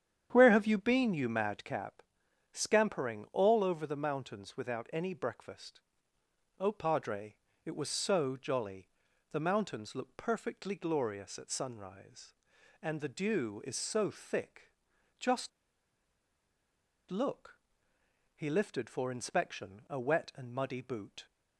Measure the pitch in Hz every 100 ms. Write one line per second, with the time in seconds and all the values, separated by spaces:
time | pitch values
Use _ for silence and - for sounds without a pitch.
0 | _ _ _ 247 254 214 214 214 233 254
1 | 240 165 120 113 104 101 - 117 107 -
2 | _ _ _ _ _ - - 214 214 -
3 | 127 107 107 - 196 226 190 165 151 143
4 | 147 139 120 107 98 - 123 117 117 160
5 | 185 165 127 107 - 98 - - _ _
6 | _ _ _ _ _ _ 196 208 160 151
7 | 127 101 104 - _ _ - 156 139 -
8 | - 190 135 131 - 131 101 95 - _
9 | _ _ _ 156 165 208 196 117 107 127
10 | - - - 226 247 - 185 196 165 156
11 | 117 101 95 - 131 - 135 113 95 95
12 | 107 120 - _ _ _ - _ 165 156
13 | 143 120 196 208 113 104 - - - 214
14 | 185 - - 190 - - - _ _ _
15 | _ _ 247 254 - _ _ _ _ _
16 | _ _ _ _ _ _ _ _ _ _
17 | _ 185 269 - - - _ _ _ _
18 | _ _ _ _ 151 170 202 - 110 -
19 | 127 123 - 180 - - 98 98 - 139
20 | 123 160 - - 123 123 135 127 - 120
21 | 98 - - _ _